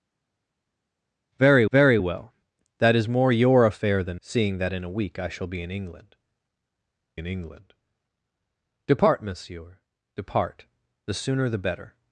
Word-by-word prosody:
"Very 135 Hz, -3 st, +7 dB
very 135 Hz, -4 st, +6 dB
well; 90 Hz, -4 st, -5 dB, 0.4 s
that 115 Hz, 0 st, +4 dB
is 115 Hz, -1 st, 0 dB
more 125 Hz, +1 st, +2 dB
your 125 Hz, +1 st, +5 dB
affair 100 Hz, -2 st, 0 dB
than 90 Hz, 0 st, -10 dB
seeing 100 Hz, -3 st, -3 dB
that 90 Hz, 0 st, -3 dB
in 90 Hz, -1 st, -7 dB
a 90 Hz, 0 st, -11 dB
week 100 Hz, -5 st, -6 dB
I 90 Hz, -2 st, -6 dB
shall 90 Hz, +2 st, -9 dB
be 90 Hz, 0 st, -8 dB
in 85 Hz, +1 st, -10 dB
England 100 Hz, +1 st, -12 dB, 1.0 s
in 80 Hz, +1 st, -12 dB
England." 95 Hz, +1 st, -12 dB, 1.2 s
"Depart, -, -, +3 dB
monsieur, 90 Hz, -2 st, -13 dB, 0.4 s
depart, -, -, -5 dB, 0.4 s
the -, -, -6 dB
sooner 135 Hz, -1 st, -2 dB
the 110 Hz, -3 st, -5 dB
better." -, -, -7 dB
100 Hz, 140 wpm, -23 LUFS, 90-115 Hz, 1.2 s, Very